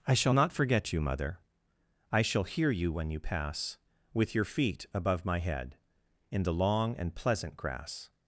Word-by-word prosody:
I 130 - +6
shall 125 0 +6
not 140 +6 +6
forget 130 -10 +2
you, 80 - +1
mother; 75 +4 -3 0.7
I 110 0 +6
shall 110 -3 +2
hear 155 -3 +1
you 85 -7 0
when 80 -1 -4
you 80 - -4
pass, 75 -3 -4 0.3
With 110 -2 +1
your 105 -2 +2
feet 120 - -1
above 95 -3 0
my 90 -1 0
head 75 -7 -4 0.5
in 95 -2 0
the 90 - +1
long 105 +6 +2
and 85 -2 -5
pleasant - - -1
grass. - - -7
90 Hz, 180 wpm, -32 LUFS, 80-115 Hz, 0.7 s, I